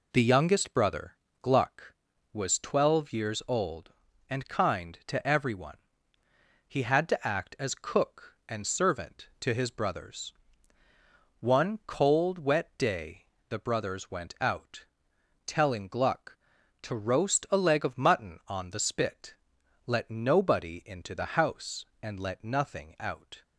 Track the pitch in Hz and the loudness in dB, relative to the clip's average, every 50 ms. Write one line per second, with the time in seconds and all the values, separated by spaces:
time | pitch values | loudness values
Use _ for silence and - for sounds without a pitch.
0 | _ _ - 127 117 117 123 135 156 175 202 196 - - _ 127 107 95 80 78 | _ _ 2 4 6 8 6 6 6 4 2 0 0 0 _ 2 2 2 2 -2
1 | 80 - _ _ _ _ _ _ - 127 131 123 - - _ - - - _ _ | -10 -12 _ _ _ _ _ _ 0 4 4 4 4 2 _ -20 -20 -20 _ _
2 | _ _ _ _ _ _ - 107 98 90 - - - - - 139 143 151 160 160 | _ _ _ _ _ _ -6 -6 -2 -2 -2 -2 -2 0 2 4 4 4 4 2
3 | 147 - - 110 107 107 110 - - - 127 113 98 82 80 80 - - _ _ | 0 -2 -4 -4 -2 -2 -4 -6 -4 -2 -2 0 0 -2 -6 -10 -14 -20 _ _
4 | _ _ _ _ _ _ 131 135 - - - - 190 160 117 95 85 85 82 - | _ _ _ _ _ _ -8 -8 -8 -4 0 2 2 2 2 0 -4 -10 -16 -16
5 | _ - - 131 - 135 147 151 139 135 107 92 85 73 - _ _ _ _ _ | _ -6 -6 -2 0 0 0 0 0 -2 -6 -6 -10 -14 -16 _ _ _ _ _
6 | _ _ _ _ _ _ _ _ _ _ _ _ _ _ - 143 123 110 135 139 | _ _ _ _ _ _ _ _ _ _ _ _ _ _ -4 -4 0 4 2 2
7 | 165 - - - - 117 104 95 - - - - - 98 - _ - - - 208 | 4 2 -2 0 0 -2 -2 -2 -4 -6 -12 -8 -6 -6 -6 _ -8 2 2 2
8 | - - _ - - - _ _ _ - 113 104 101 - - - 180 190 147 - | 2 2 _ -20 -20 -20 _ _ _ -12 -10 -8 -6 -6 -2 2 2 2 2 0
9 | 82 - - - - - _ _ - 131 113 120 127 120 _ - 110 98 85 82 | -6 -12 -14 -20 -20 -20 _ _ -2 -2 0 0 -2 -4 _ -2 -2 -2 -2 -6
10 | - - - - - - _ _ _ _ _ _ _ _ _ _ _ _ _ _ | -12 -14 -14 -14 -14 -14 _ _ _ _ _ _ _ _ _ _ _ _ _ _
11 | _ _ _ _ _ _ _ _ - 117 127 135 160 196 220 214 _ - - - | _ _ _ _ _ _ _ _ 0 2 4 4 4 0 -4 -8 _ -14 0 2
12 | 143 139 147 160 170 185 185 180 143 135 143 165 - _ _ - 139 110 95 85 | 4 6 6 4 2 0 -4 -2 0 2 2 2 0 _ _ -2 0 0 0 -2
13 | 78 80 - - _ _ _ _ _ _ 117 107 _ 123 117 110 104 95 95 95 | -6 -10 -14 -18 _ _ _ _ _ _ -10 -6 _ -2 -2 -2 -2 -4 -6 -8
14 | - _ - 90 85 78 - _ 131 120 98 85 _ _ - - - _ _ _ | -10 _ -10 -10 -10 -10 -6 _ 0 0 0 -2 _ _ -20 -20 -20 _ _ _
15 | _ _ _ _ _ _ _ _ _ - - - 151 143 123 107 98 92 - 117 | _ _ _ _ _ _ _ _ _ -6 2 2 2 2 2 -2 -6 -8 0 2
16 | 131 123 - - _ - - _ _ _ _ _ _ _ _ _ - - 131 110 | 2 2 2 -2 _ -20 -20 _ _ _ _ _ _ _ _ _ -8 -8 -6 -4
17 | 104 113 123 143 190 196 - - - _ 202 196 190 165 151 151 - 147 123 - | 0 2 2 2 2 2 0 -2 0 _ 0 2 4 4 2 2 2 -2 -4 2
18 | 131 160 180 - 113 92 80 - _ - 98 95 90 87 82 107 - - - - | 4 4 4 4 0 -14 -16 -16 _ -8 -6 -6 -6 -6 -6 -4 -4 -4 0 -2
19 | - - - _ - - - _ _ _ _ _ _ _ _ _ _ - 120 113 | -2 -2 -2 _ -20 -20 -20 _ _ _ _ _ _ _ _ _ _ -4 -4 -4
20 | - _ 110 113 113 127 151 190 196 175 123 90 85 82 85 87 _ - 98 87 | -4 _ -8 -4 0 4 4 4 4 4 2 2 0 -8 -12 -12 _ -14 -14 -14
21 | 82 - 92 82 90 - - 165 160 131 - - - - - - - _ _ _ | -12 -10 -8 -6 -6 -2 2 2 2 2 0 -8 -12 -12 -12 -12 -14 _ _ _
22 | - 107 104 95 95 95 90 _ - 110 127 139 143 - - 92 85 80 - - | -10 -10 -8 -6 -6 -8 -8 _ -8 -4 -2 -2 -4 -4 -8 -14 -14 -14 -14 -8
23 | 110 101 85 - _ _ - - _ _ _ | -8 -8 -8 -8 _ _ -20 -20 _ _ _